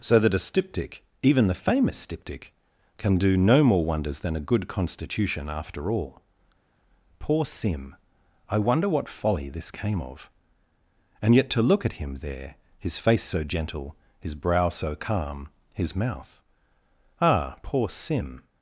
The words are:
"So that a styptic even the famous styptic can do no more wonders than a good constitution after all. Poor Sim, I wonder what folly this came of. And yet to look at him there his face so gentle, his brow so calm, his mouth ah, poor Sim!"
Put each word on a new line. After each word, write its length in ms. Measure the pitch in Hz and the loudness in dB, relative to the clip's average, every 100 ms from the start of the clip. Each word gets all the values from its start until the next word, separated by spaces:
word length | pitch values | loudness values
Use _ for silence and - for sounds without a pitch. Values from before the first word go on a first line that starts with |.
"So 140 | - 117 | 4 4
that 160 | 107 | 6
a 60 | 92 | 2
styptic 640 | - - 190 - 69 - _ _ | 2 0 -2 -8 -8 -12 _ _
even 240 | 131 135 | 2 4
the 180 | 101 90 | 4 2
famous 320 | - 254 254 | 0 2 0
styptic 600 | - - 82 - 69 - _ _ _ _ - | 0 -4 -6 -10 -12 -14 _ _ _ _ -4
can 220 | 104 92 | 0 4
do 180 | 98 95 | 4 4
no 260 | 95 139 | 6 6
more 220 | 143 92 | 6 4
wonders 360 | 80 78 73 71 | 2 -2 -4 -4
than 140 | 87 | -4
a 120 | 80 76 | -6 0
good 200 | 117 90 | -2 -2
constitution 800 | - 87 - 80 - 98 - 73 | -4 -4 -4 -6 -4 -2 -4 -6
after 440 | 76 76 73 80 | -8 -8 -8 -4
all. 320 | 110 71 - _ _ _ _ _ _ _ _ _ _ | -4 -6 -12 _ _ _ _ _ _ _ _ _ _
Poor 280 | - 156 147 | -2 0 0
Sim, 500 | - 110 73 67 - _ _ _ _ _ | -2 -2 -2 -8 -16 _ _ _ _ _
I 80 | 110 | 0
wonder 320 | 104 135 196 | 2 2 2
what 180 | 151 - | -2 -4
folly 400 | - 110 87 69 | -2 0 0 -4
this 220 | 78 - | -8 -10
came 320 | - 107 101 | -6 -4 -2
of. 280 | 64 65 - _ _ _ _ _ _ _ _ _ | -6 -12 -20 _ _ _ _ _ _ _ _ _
And 120 | 107 | 4
yet 140 | 120 127 | 4 4
to 120 | 117 | 0
look 240 | 120 202 104 | 2 2 0
at 80 | |
him 220 | - 71 67 | -6 -8 -8
there 400 | 73 65 67 - _ _ | -8 -8 -12 -16 _ _
his 200 | 85 - | -4 0
face 240 | - 117 | 2 4
so 200 | - 87 | 2 0
gentle, 540 | 76 82 80 78 69 - _ _ | -2 -4 -4 -8 -10 -14 _ _
his 140 | 82 | -8
brow 340 | 76 87 87 87 | -4 2 2 2
so 260 | - 80 | 0 -4
calm, 540 | 76 - 104 73 71 69 _ _ | -6 -4 -4 -4 -8 -12 _ _
his 240 | - 85 92 | -4 -4 -2
mouth 460 | 120 71 - - _ _ _ _ _ _ _ _ | -4 -4 -14 -20 _ _ _ _ _ _ _ _
ah, 340 | 170 104 67 - | 2 4 0 -10
poor 260 | - 135 107 | -4 -2 0
Sim!" 540 | - - 147 71 64 _ _ | -2 0 -2 -4 -12 _ _